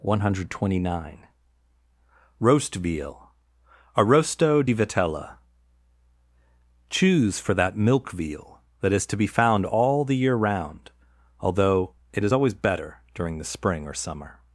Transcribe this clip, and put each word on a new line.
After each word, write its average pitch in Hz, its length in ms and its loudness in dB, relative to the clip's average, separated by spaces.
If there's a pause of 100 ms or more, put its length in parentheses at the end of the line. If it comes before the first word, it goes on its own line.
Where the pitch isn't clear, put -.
One 101 180 0
hundred 95 280 -2
twenty 90 460 -2
nine 80 320 -12 (1120)
ROAST 135 340 2
VEAL 80 600 -6 (640)
(Arrosto 147 720 2
di 123 100 0
vitella) 90 640 -2 (1500)
Choose 160 520 2
for - 140 -2
that 95 220 0
milk 120 360 2
veal 78 480 -10 (200)
that 98 120 2
is 98 140 2
to 107 100 -4
be 104 100 0
found 110 400 2
all 135 380 0
the 135 120 0
year 127 200 0
round, 95 560 -4 (480)
although 95 540 2 (180)
it 98 100 -2
is 104 100 2
always 131 220 2
better 87 460 -4 (160)
during 82 240 -6
the 78 80 -10
spring 82 400 -4
or 73 80 -12
summer. - 460 -12 (140)